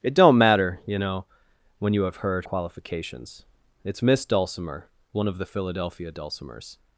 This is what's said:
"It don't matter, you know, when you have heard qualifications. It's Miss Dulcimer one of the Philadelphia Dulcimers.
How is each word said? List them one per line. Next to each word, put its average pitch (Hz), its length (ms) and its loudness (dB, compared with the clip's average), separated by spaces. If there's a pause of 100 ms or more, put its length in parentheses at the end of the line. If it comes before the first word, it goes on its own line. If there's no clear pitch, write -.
"It 131 100 -2
don't 160 240 8
matter, 101 480 4
you 101 120 -4
know, 95 280 -4 (540)
when 104 140 0
you 101 100 2
have 92 140 -4
heard 92 280 -4
qualifications. 87 1000 -10 (400)
It's 101 200 -6
Miss 127 220 2
Dulcimer 90 640 -4 (260)
one 104 140 -2
of 90 100 -6
the 92 80 -8
Philadelphia 90 640 -8
Dulcimers. 76 680 -14 (220)